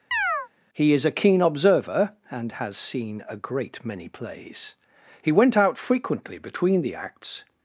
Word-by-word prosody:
He 150 -1 +4
is 145 - +2
a 155 - +2
keen 190 -3 +4
observer 195 +5 +3 0.2
and 115 -4 -8
has 100 -1 -7
seen 110 -5 -6
a 110 - -10
great 125 +5 -7
many 100 -7 -9
plays. - - -11 0.5
He 155 - +1
went 230 +5 +6
out 200 -1 +5
frequently 250 0 -3
between 185 0 0
the - - -5
acts - - -10
150 Hz, 150 wpm, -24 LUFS, 115-195 Hz, 0.5 s, went